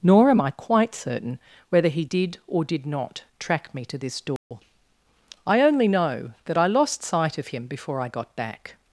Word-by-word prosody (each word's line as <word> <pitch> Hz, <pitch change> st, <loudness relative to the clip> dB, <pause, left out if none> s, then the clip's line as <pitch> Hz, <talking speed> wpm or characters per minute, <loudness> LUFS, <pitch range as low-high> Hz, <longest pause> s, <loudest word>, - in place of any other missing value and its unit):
Nor 210 Hz, +9 st, +9 dB
am 245 Hz, -, +6 dB
I 135 Hz, -, 0 dB
quite 225 Hz, -, +1 dB
certain 125 Hz, 0 st, -6 dB, 0.3 s
whether 175 Hz, -1 st, +5 dB
he 165 Hz, +1 st, -3 dB
did 180 Hz, +4 st, -2 dB
or 175 Hz, -3 st, 0 dB
did 160 Hz, -3 st, -4 dB
not 145 Hz, -4 st, -6 dB
track 170 Hz, -3 st, -3 dB
me 130 Hz, -, -8 dB
to 140 Hz, -, -8 dB
this 130 Hz, -2 st, -7 dB
door. 130 Hz, -4 st, -8 dB, 0.9 s
I 210 Hz, +6 st, +5 dB
only 280 Hz, -6 st, +5 dB
know 175 Hz, -10 st, 0 dB
that 165 Hz, -, -3 dB
I 170 Hz, +1 st, +6 dB
lost 285 Hz, +7 st, +2 dB
sight 160 Hz, -3 st, 0 dB
of 150 Hz, -, -7 dB
him 125 Hz, -3 st, -8 dB
before 140 Hz, +1 st, -7 dB
I 125 Hz, -, -3 dB
got 115 Hz, 0 st, -9 dB
back. 115 Hz, -4 st, -9 dB
165 Hz, 195 wpm, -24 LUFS, 130-190 Hz, 0.9 s, Nor